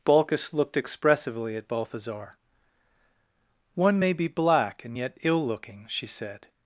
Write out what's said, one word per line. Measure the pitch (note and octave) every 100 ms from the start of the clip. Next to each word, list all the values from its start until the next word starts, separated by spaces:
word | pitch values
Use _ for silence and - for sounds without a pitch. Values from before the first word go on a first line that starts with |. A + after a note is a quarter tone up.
Balkis | - D3+ D3+ D3 -
looked | D3+ C#3+ D3
expressively | C3 - D3+ D3 - A2+ A2+
at | A2 G#2+
Balthasar. | A#2 A2+ A#2 G#2+ G#2 G2+ _ _ _ _ _ _ _ _ _ _ _ _ _ _
"One | - F#3+ G3
may | F#3
be | E3+ E3
black | - E3 D#3+ G#2 -
and | A#2
yet | A#2 B2+ _
ill | D#3+ E3
looking," | C3+ G#2+ - G2+ A2
she | - A2+
said. | - G#2+ G#2 - _